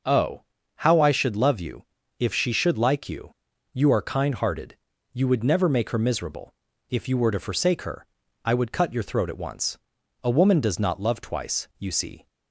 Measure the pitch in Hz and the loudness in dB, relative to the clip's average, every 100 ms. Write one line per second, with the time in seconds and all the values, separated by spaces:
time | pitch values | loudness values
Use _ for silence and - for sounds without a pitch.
0 | 131 139 76 69 _ _ _ _ 156 170 | 2 2 2 -6 _ _ _ _ 4 6
1 | 147 139 123 104 131 113 80 57 _ _ | 4 2 -2 2 0 0 -6 -12 _ _
2 | _ _ 117 - 127 110 175 120 120 143 | _ _ -2 -2 -2 0 0 2 0 0
3 | - 80 - _ _ _ _ 127 143 113 | -4 -10 -10 _ _ _ _ 0 4 4
4 | - 135 139 123 107 73 - - _ _ | 0 -2 0 0 -2 -2 -10 -18 _ _
5 | _ 120 127 123 123 165 180 131 110 113 | _ -4 0 2 2 2 2 2 0 0
6 | 117 120 82 73 - _ _ _ _ 120 | 0 -2 -6 -10 -14 _ _ _ _ -6
7 | - 127 117 101 - 92 180 - - - | -2 0 2 0 -4 0 0 0 -4 -10
8 | - _ _ _ - 123 120 - 180 117 | -14 _ _ _ -2 0 0 0 -2 -2
9 | - 117 85 87 82 52 - - _ _ | -2 -2 -2 -6 -10 -6 -8 -8 _ _
10 | _ _ 123 123 196 175 107 90 98 87 | _ _ 0 4 6 4 2 0 -2 0
11 | 104 120 - 76 58 - - _ 98 - | -2 -4 -6 -8 -6 -8 -10 _ -6 -6
12 | - - _ _ _ | -6 -12 _ _ _